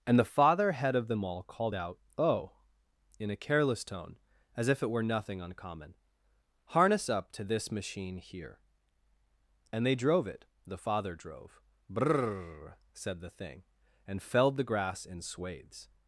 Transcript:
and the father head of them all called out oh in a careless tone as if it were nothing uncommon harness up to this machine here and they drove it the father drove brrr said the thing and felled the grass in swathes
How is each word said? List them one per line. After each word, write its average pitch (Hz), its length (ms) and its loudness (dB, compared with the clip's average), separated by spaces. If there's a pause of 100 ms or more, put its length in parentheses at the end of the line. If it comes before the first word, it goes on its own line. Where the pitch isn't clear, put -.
and 123 120 8
the 120 80 8
father 175 460 6
head 135 240 0
of 120 120 2
them 110 160 0
all 90 200 -4
called 113 320 -4
out 90 240 -4 (200)
oh 143 340 2 (680)
in 104 120 -4
a 101 60 -4
careless 143 480 2
tone 85 340 -10 (380)
as 120 120 0
if 135 140 2
it 120 80 0
were 117 140 0
nothing 104 380 -2
uncommon 87 520 -12 (760)
harness 190 420 4
up 101 220 -2
to 104 120 -8
this 107 260 -2
machine 95 460 -6
here 87 440 -14 (1120)
and 113 120 2
they 131 100 4
drove 143 300 4
it 82 200 -10 (200)
the 92 120 -10
father 101 400 -2
drove - 480 -16 (280)
brrr 98 840 -2 (180)
said 92 280 -8
the 85 100 -10
thing 82 320 -12 (420)
and 98 160 -6
felled 135 360 2
the 135 80 -2
grass 98 420 -2
in 87 160 -10
swathes - 680 -12 (180)